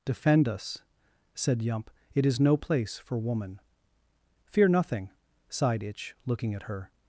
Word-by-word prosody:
"Defend 150 +3 +4
us," 105 -4 -5 0.6
said 125 -5 +1
Yump. 115 -1 -3 0.2
"It 140 -1 +3
is 135 -2 +3
no 145 +1 +6
place 140 - -2
for 125 - -6
woman." 110 -4 -4 0.9
"Fear 205 -2 +5
nothing," 125 - +1 0.4
sighed 115 -4 0
Itch, 105 0 -9
looking 115 -3 -2
at 100 - -9
her. 95 -3 -9
115 Hz, 145 wpm, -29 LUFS, 105-140 Hz, 0.9 s, no